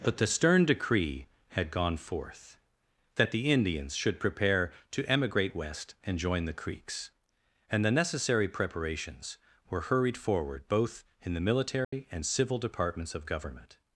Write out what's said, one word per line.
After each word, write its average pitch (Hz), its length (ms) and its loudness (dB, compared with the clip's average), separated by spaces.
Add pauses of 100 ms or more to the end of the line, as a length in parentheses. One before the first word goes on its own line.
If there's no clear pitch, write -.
But - 140 0
the 113 80 4
stern 175 400 6
decree 87 600 2 (220)
had 85 200 -2
gone 87 260 0
forth - 600 -8 (600)
that 110 120 4
"the 127 220 0
Indians 85 440 2
should - 240 0
prepare 98 520 2 (180)
to - 160 -4
emigrate 113 500 0
West 78 380 -8 (100)
and 92 140 -2
join 87 280 0
the 80 120 -6
Creeks;" - 540 -10 (580)
and 107 160 2
the 110 60 4
necessary 131 560 2
preparations 80 880 -4 (320)
were 90 220 -2
hurried 127 260 2
forward 71 500 -2
both 113 360 0 (180)
in 87 140 -4
the 85 60 -2
Military 131 680 -2
and 85 160 -6
Civil 127 320 0
Departments 87 560 -2
of 78 140 -8
Government. 62 500 -8 (180)